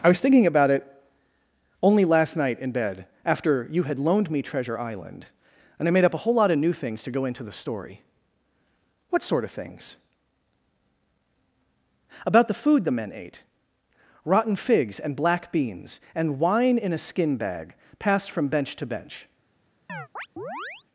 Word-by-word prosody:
I - - +6
was 175 0 +7
thinking 265 -5 +6
about 145 -4 +5
it 140 0 +1 1.0
only 200 0 +6
last 160 -2 +3
night 135 -7 -1
in 130 -1 -5
bed, 100 -7 -4 0.2
after 135 -7 +1
you 175 +3 0
had 145 -4 -5
loaned 175 +6 +2
me 150 -3 -1
'Treasure 125 -3 -5
Island'; 115 -6 -10 0.5
and 160 - -1
I - - +3
made 185 +1 +5
up 180 -2 +4
a - - -7
whole 230 +2 +2
lot 215 -5 +4
of 165 - +3
new 165 +4 +2
things 110 -8 -8
to - - -8
go 135 +1 -2
into 125 -2 -6
the - - -12
story." - - -10 1.1
"What 350 - +1
sort - - -1
of - - -8
things?" - - -13 2.3
"About 230 +1 +6
the 210 - -2
food 295 0 +3
the 160 - -1
men 110 -4 -3
ate; - - -15 0.8
rotten 210 +5 +3
figs 135 - +1
and 145 -2 -6
black 170 +4 0
beans 125 - -4 0.2
and 160 -4 -2
wine 235 +9 +3
in 195 -6 -3
a - - -2
skin 155 -4 -1
bag, 90 -6 -7 0.2
passed 200 -1 0
from 160 -7 -1
bench 140 -1 -2
to - - -7
bench." - - -11
160 Hz, 165 wpm, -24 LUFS, 130-195 Hz, 2.3 s, was